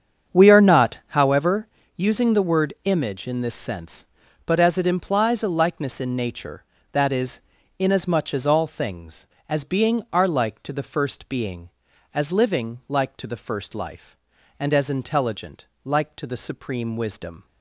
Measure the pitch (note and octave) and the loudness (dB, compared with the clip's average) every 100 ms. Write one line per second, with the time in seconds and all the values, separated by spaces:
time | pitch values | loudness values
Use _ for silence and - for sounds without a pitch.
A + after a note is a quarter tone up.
0 | _ _ _ F3+ G3+ G#3 G3+ D3+ A#2 - | _ _ _ 6 10 10 8 6 4 -2
1 | _ D3 C3+ C#3 D#3+ G3+ G#3+ _ _ - | _ 2 4 4 2 -2 -6 _ _ -2
2 | G3 G#3+ A#3+ G#3 F#3 D#3+ D3+ - G3 F#3 | -2 2 2 2 2 0 0 -4 -2 0
3 | A#2 G2 - B2 A#2+ - - F#2+ E2 - | 0 -6 -6 -4 -4 -6 -8 -8 -10 -18
4 | _ _ _ _ - E3 F3 F3+ F3 F3+ | _ _ _ _ -2 2 4 4 0 -2
5 | - G3 A3+ A#3+ G#3 E3 E3+ - C3+ - | -2 0 0 0 -2 0 0 0 -10 -6
6 | B2+ B2+ A#2+ - - D2 _ _ _ C#3+ | -6 -2 -4 -6 -14 -16 _ _ _ -2
7 | C#3 C3 B2+ - _ _ _ _ F#3+ F#3+ | 0 0 -4 -10 _ _ _ _ 0 0
8 | F3+ E3 - C#3 C#3 D#3 D#3+ - B2 F2 | 2 -2 0 -4 2 0 0 -4 -6 -6
9 | E2 - - _ - D#3 C#3+ F#3+ A3 A#3 | -14 -20 -20 _ -6 -6 -2 0 2 0
10 | - F3 F#3+ C#3+ A2+ - - C3+ C3 D3+ | -2 0 0 0 -2 -4 -10 -10 -6 -4
11 | C#3+ - - C3 G#2 F2 F2 _ _ _ | -4 -6 -8 -4 -4 -8 -14 _ _ _
12 | _ D3 D3 F#3+ A#3 D#3+ A2+ A#2+ - C#3+ | _ -6 -2 0 0 0 -4 -10 -4 -2
13 | C3+ - A2+ A#2 - G#2+ - A2 E2 D#2+ | -2 -6 -12 -10 -6 -8 -6 -8 -10 -12
14 | - _ _ _ _ _ C#3+ C#3+ C3+ C3+ | -20 _ _ _ _ _ 0 0 0 -6
15 | - D3+ A#2+ G2+ E2 - - _ C3 D3 | -2 -2 -2 -6 -12 -18 -20 _ -2 -2
16 | D3+ - B2 B2 - - - B2 A#2 A2+ | -2 -10 -10 -10 -8 -12 -8 -6 -4 -4
17 | A2+ - E2+ E2 _ _ | -6 -6 -14 -16 _ _